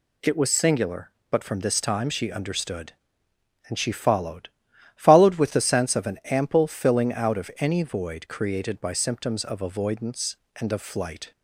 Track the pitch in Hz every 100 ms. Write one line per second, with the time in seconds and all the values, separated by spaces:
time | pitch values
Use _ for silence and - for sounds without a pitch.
0 | _ _ - 151 139 - 165 143 92 87
1 | - _ _ 117 - 101 98 - - 101
2 | 131 - 110 95 95 95 - 85 82 _
3 | _ _ _ _ _ _ - 113 - -
4 | - 104 85 82 - _ _ _ - _
5 | - 160 196 175 143 131 - 127 123 117
6 | 104 98 - 135 143 165 156 - 135 120
7 | 120 117 117 104 90 - 143 170 160 101
8 | 87 80 - - 101 95 95 101 90 90
9 | - 117 127 110 - 101 92 101 101 107
10 | 117 123 - - _ - 110 104 - 107
11 | 85 80 - _